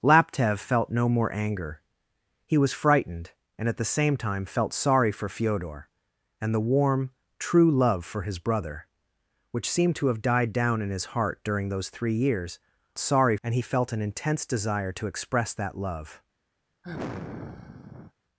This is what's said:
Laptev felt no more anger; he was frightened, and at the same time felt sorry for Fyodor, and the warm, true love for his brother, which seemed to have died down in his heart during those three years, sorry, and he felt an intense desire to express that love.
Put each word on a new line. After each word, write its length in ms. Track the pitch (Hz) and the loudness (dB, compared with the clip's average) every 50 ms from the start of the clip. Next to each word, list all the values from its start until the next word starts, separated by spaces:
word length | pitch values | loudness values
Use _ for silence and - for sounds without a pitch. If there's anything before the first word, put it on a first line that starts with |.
| - | 6
Laptev 540 | 131 156 165 160 - - - 123 107 104 | 8 8 8 6 4 -2 0 0 2 0
felt 320 | 101 - - 127 117 - - | -2 -2 0 0 0 2 0
no 180 | 113 120 120 | 0 2 2
more 240 | 120 120 117 113 - | 4 4 2 2 0
anger; 520 | - 101 107 107 107 92 85 76 76 _ _ _ _ _ _ _ _ _ _ _ _ _ _ | 0 -2 -2 -2 -2 -4 -6 -8 -10 _ _ _ _ _ _ _ _ _ _ _ _ _ _
he 100 | _ 156 | _ 4
was 240 | 147 139 131 - - | 4 4 2 0 2
frightened, 520 | - 151 147 143 - - 85 85 82 - _ _ _ _ _ | 4 4 4 4 2 -2 -8 -8 -10 -12 _ _ _ _ _
and 100 | - 110 | -2 -2
at 100 | 117 107 | -2 0
the 160 | - 113 - | -2 -4 -2
same 240 | - - 151 147 147 | 0 0 2 2 2
time 280 | - - 110 98 98 98 | 0 0 -2 -2 -2 -4
felt 280 | - - 123 110 95 | -2 -2 -2 -2 0
sorry 380 | - - - 147 131 131 120 107 | -2 -2 2 4 4 4 4 2
for 160 | 98 - 107 | 0 -2 -8
Fyodor, 640 | 95 - - 113 110 107 98 87 80 76 71 - _ _ _ _ _ _ _ _ _ _ _ | -8 -4 -2 0 0 0 -2 -4 -6 -10 -12 -16 _ _ _ _ _ _ _ _ _ _ _
and 140 | 110 110 110 | -2 0 0
the 120 | 110 110 | 0 2
warm, 440 | 117 131 139 143 139 135 131 135 127 _ _ _ _ _ | 2 4 4 4 4 2 0 -2 -4 _ _ _ _ _
true 320 | _ - - - 170 170 165 | _ -6 2 6 6 6 6
love 360 | 147 127 127 120 101 90 85 | 6 6 4 4 2 0 -4
for 180 | - - 107 | -6 -6 -4
his 160 | 87 107 95 85 | -4 -4 -6 -4
brother, 480 | _ 117 113 107 90 78 73 76 - _ _ _ _ _ _ _ _ _ _ _ _ _ | _ 0 0 0 -2 -6 -10 -12 -16 _ _ _ _ _ _ _ _ _ _ _ _ _
which 180 | - 117 - - | -6 -6 -4 -2
seemed 280 | - 170 175 180 160 | 0 2 2 2 2
to 100 | - 143 | 2 0
have 160 | 135 117 110 | 0 0 0
died 300 | - 123 120 123 123 113 | 0 2 2 2 2 2
down 280 | 98 120 120 120 117 110 | 0 0 0 2 0 0
in 80 | 104 98 | -2 -2
his 180 | 98 92 - | -2 -4 -6
heart 340 | - - 120 110 95 - _ | -4 -2 0 0 0 -2 _
during 240 | _ 107 104 101 98 | _ -2 -2 -2 -2
those 220 | 98 98 95 95 - | -2 -2 -4 -4 -6
three 260 | - - 120 117 113 | -8 -4 -2 -2 0
years, 460 | 110 127 139 117 95 87 87 - - _ _ _ _ _ _ _ - | 0 0 0 0 -2 -4 -6 -10 -16 _ _ _ _ _ _ _ -8
sorry, 380 | - - 143 135 131 123 110 101 | -4 0 2 4 4 4 2 0
and 100 | - 117 | -2 -2
he 100 | 117 123 | -2 -2
felt 300 | 117 - - 127 123 - | -2 0 0 0 0 0
an 80 | 120 107 | -2 -2
intense 460 | 107 104 101 - - 156 151 151 - | -2 -4 -4 -4 -4 -4 -2 -4 -2
desire 460 | - 131 110 98 110 104 104 98 95 | -4 -4 -2 -2 -2 -2 -2 -4 -4
to 160 | 92 - 110 101 | -6 -6 -6 -6
express 440 | - - - _ - 123 110 - | -6 -8 -8 _ -2 -2 -2 -2
that 240 | - - 101 95 - | -6 -6 -6 -6 -6
love. 460 | 95 98 95 85 78 78 - - - _ _ _ _ _ _ _ _ _ _ _ _ _ 175 170 - - - - - - - - - - - - - - - - - - - - - - - _ _ _ _ _ | -6 -6 -6 -6 -8 -10 -12 -18 -20 _ _ _ _ _ _ _ _ _ _ _ _ _ -12 -10 -8 -8 -8 -8 -10 -10 -10 -10 -12 -12 -12 -14 -16 -16 -18 -18 -18 -18 -18 -18 -18 -20 -20 _ _ _ _ _